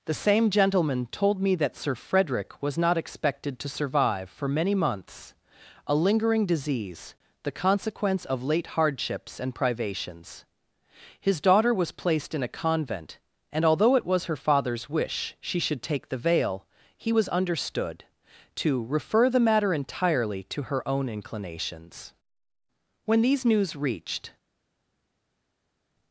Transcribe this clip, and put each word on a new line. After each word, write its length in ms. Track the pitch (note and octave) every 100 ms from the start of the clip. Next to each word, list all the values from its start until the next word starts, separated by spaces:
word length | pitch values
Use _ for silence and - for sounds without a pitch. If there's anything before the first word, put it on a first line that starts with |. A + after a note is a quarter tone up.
The 80 | -
same 340 | D3+ G#3 G#3 A3+
gentleman 560 | G#3 G3 F#3+ D#3 B2+ B2
told 320 | - G3+ G3
me 140 | G3
that 200 | F3 C#3+
Sir 180 | - D3+
Frederick 640 | B2+ - F#3+ E3+ A#2+ G2 -
was 140 | C#3+
not 220 | C#3+ E3+ E3+
expected 600 | - - D3+ - D3 C3
to 100 | C#3+
survive 600 | - C#3+ D3 B2+ G2 F#2+
for 160 | - C#3
many 260 | D3 F3+
months 600 | G3 D#3 G2+ - - - _ _ - - -
a 80 | -
lingering 540 | D3 F3+ A3 A3+ A3 F#3+
disease, 680 | E3 C#3+ B2+ G2 F2 - - _ _
the 80 | C#3+
consequence 760 | - F#3 G3 A3 - G3+ F#3+
of 180 | - C3
late 240 | C3 E3 -
hardships 720 | - D#3 C3+ - G2 - -
and 140 | C3
privations. 920 | - C3 A#2 G#2+ G2 - E2+ E2+ - _ _ _ _ _ - - -
His 220 | G3 E3
daughter 320 | F#3+ G3 A#3
was 180 | G#3+ E3+
placed 420 | - F3+ D#3+ -
in 80 | D3+
a 60 | B2+
convent, 720 | - D#3+ D#3+ C#3+ F#2+ D#2+ - _ _ _
and 120 | D#3
although 320 | D#3+ D#3 A3
it 100 | C4+
was 200 | - F3+
her 100 | -
father's 540 | D3+ - C#3+ B2+ A#2+ -
wish 460 | D3+ G#2+ - - -
she 200 | - F3
should 240 | - C#3
take 260 | - C#3+ -
the 80 | B2+
veil, 480 | D3+ E3+ A2+ F#2+ _ _ _ _
he 140 | A3
was 180 | A3+ F#3+
understood 800 | F3 F3+ E3+ - B2 F2+ E2 - _ _ - _ -
to 300 | D#3+ C3 A2+
refer 420 | D3 - A3 B3+
the 120 | B3
matter 340 | A#3 G#3+ G3+
entirely 680 | D#3 C3+ - F3+ C#3+ A2 G2
to 200 | - -
her 220 | B2 C3+ C3
own 220 | C3+ C3+
inclinations. 1040 | G#2+ - G#2+ F#2 E2 - E2 E2 - - _ _ _ _ _ _ _ _ _
When 160 | - A3+
these 240 | A#3+ C4+
news 320 | A#3+ G#3+ F#3+ D3
reached 560 | C#3 F#2+ - - - _ _ _ _ _ _ _ _ _ _ _ _ _ _ _ _ _ _